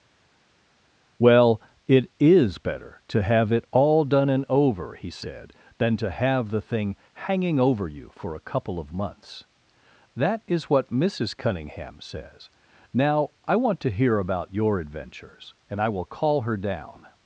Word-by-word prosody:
"Well, 120 -1 +7 0.3
it 130 -3 +4
is 145 - +6
better - - -9
to 110 - 0
have 115 +2 +2
it 115 0 +1
all 150 +4 +4
done 140 0 +3
and 135 0 0
over," 130 - +1
he - - -12
said, - - -13 0.3
"than 115 -1 +1
to 110 -2 -4
have 125 +1 -1
the 110 -1 -2
thing 105 -3 -4 0.3
hanging 185 -6 0
over 125 -7 +2
you 75 -2 -16
for - - -10
a - - -16
couple 90 - -5
of 80 -2 -11
months." 100 +2 -10 0.7
"That 220 +1 -1
is 170 -3 -3
what 135 -3 +1
Missus 170 - -1
Cunningham 95 - -7
says. - - -15 0.4
Now 145 +4 +1
I - - +2
want 215 -6 0
to 130 -8 -4
hear 125 -5 +2
about 95 -2 -5
your 105 -1 0
adventures, 75 -2 -14 0.2
and 100 +1 -5
I 110 - +1
will 95 -5 -5
call 150 - -1
her 115 -2 -3
down." 95 -6 -8
120 Hz, 160 wpm, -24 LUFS, 100-140 Hz, 0.7 s, Well